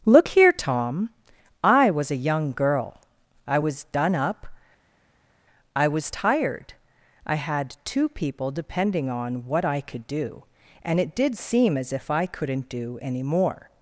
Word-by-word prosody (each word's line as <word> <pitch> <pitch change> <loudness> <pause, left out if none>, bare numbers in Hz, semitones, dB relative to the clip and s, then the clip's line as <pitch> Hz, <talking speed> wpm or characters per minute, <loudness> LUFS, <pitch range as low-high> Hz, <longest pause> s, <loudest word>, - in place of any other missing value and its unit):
"Look 285 +10 +9
here, 380 -2 +9
Tom! 135 - -2 0.5
I 265 -4 +7
was 150 -4 -2
a 145 - -1
young 150 +1 -1
girl. 140 -3 -1 0.5
I 140 +1 +2
was 150 -1 -2
done 155 +4 0
up. - - -3 1.3
I 145 +2 +4
was 155 -1 -3
tired. - - -1 0.5
I 155 - 0
had 145 -3 -4
two 290 +4 0
people 135 - -5
depending 170 0 -2
on 120 0 -5
what 160 +7 0
I 145 -5 0
could 125 -4 -12
do, 150 +3 -6 0.4
and 170 +1 0
it 180 - -3
did 255 -2 +1
seem 235 - +2
as 130 0 -6
if 135 +2 -6
I 155 +4 +1
couldn't 135 -7 -5
do 120 -1 -8
any 130 -1 -5
more. 170 +6 -1
150 Hz, 155 wpm, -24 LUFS, 135-180 Hz, 1.3 s, Look